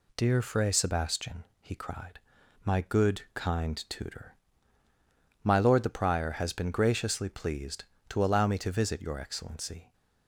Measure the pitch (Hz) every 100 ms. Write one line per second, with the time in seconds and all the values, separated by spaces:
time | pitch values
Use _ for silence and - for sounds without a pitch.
0 | _ - 120 127 113 110 104 95 90 85
1 | 80 - - 82 - _ - 92 - 87
2 | 87 - _ _ _ _ - 95 92 110
3 | 104 98 - - 90 85 82 78 - -
4 | - - - _ _ _ _ _ _ _
5 | _ _ _ _ 101 98 110 127 107 -
6 | 95 85 80 - 87 - 90 85 113 117
7 | 113 - 98 - 85 73 69 - - _
8 | _ 101 98 101 104 98 101 95 107 78
9 | 82 71 65 - 87 80 - 85 - _
10 | _ _